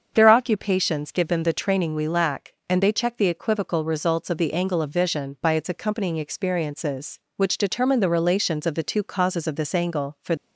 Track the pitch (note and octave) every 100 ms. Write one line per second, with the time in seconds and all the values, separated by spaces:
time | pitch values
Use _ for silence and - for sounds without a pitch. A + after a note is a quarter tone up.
0 | _ - A3 A#3 B3 G#3+ - F#3 - D3+
1 | D3+ - E3+ E3 E3 D#3 - F#3+ E3 D#3
2 | D3+ E3+ E3 C#3 - _ - F#3 F#3+ G#3+
3 | A#3+ - F#3+ E3+ - G#3+ F#3+ E3 D#3 D#3
4 | E3+ E3 - D#3+ D#3+ F3 F#3 F3 D3+ F3
5 | F3+ D3+ C#3 C#3+ E3 D#3+ - E3+ G#3+ G#3+
6 | F#3+ D#3+ D3+ - F3+ F3+ D3+ C#3+ D#3 C3+
7 | - - _ - G3 - G3 - B3+ C4
8 | F#3 E3+ E3+ G3 - D3+ E3 D#3 D3+ G#3
9 | - - F#3 F3 D#3+ D3 D3+ F3 F3 D#3
10 | C#3 - - D#3+ _